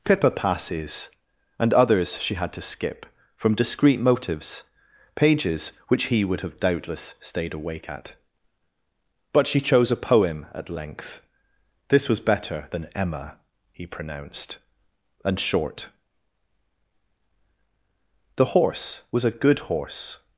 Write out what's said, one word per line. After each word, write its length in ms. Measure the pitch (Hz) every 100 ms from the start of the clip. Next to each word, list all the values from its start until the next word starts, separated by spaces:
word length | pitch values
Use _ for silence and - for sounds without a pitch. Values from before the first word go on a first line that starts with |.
"Pippa 280 | - 196 131
Passes" 760 | - 98 87 - 82 78 - - _ _ _ _ _
and 140 | 117
others 460 | 113 123 101 87 -
she 140 | -
had 180 | 95 87
to 80 | -
skip, 440 | - - 78 65 - _ _
from 180 | _ 110
discreet 460 | 107 117 - 143 127
motives 640 | 123 123 - 78 - - - _ _ _ _
pages 600 | - 151 147 90 80 - _ _
which 160 | 127
he 200 | - 117
would 160 | 98 90
have 180 | 90 -
doubtless 540 | 92 87 85 80 - -
stayed 340 | - 90 82
awake 380 | 78 80 80 -
at; 260 | 73 - - _ _ _ _ _ _ _ _ _ _ _
but 120 | 147
she 140 | 135 143
chose 320 | 139 127 120
a 60 | 117
poem 500 | - 117 92 78 73
at 160 | - 80
length. 520 | 82 76 - - - _ _ _ _ _ _ _
This 200 | 139 -
was 120 | 107
better 480 | - 104 - 78 -
than 180 | 85 80
Emma, 440 | - 92 76 71 - _ _ _
he 140 | - 85
pronounced. 720 | - 78 73 73 - - - _ _ _ _ _ _
And 120 | 98 95
short. 540 | - 92 78 - - _ _ _ _ _ _ _ _ _ _ _ _ _ _ _ _ _ _ _ _ _ _ _ _ -
The 180 | 127
horse 480 | 180 90 - - - _
was 140 | 123
a 100 | 117
good 240 | - 139 139 -
horse. 540 | 82 71 - - - _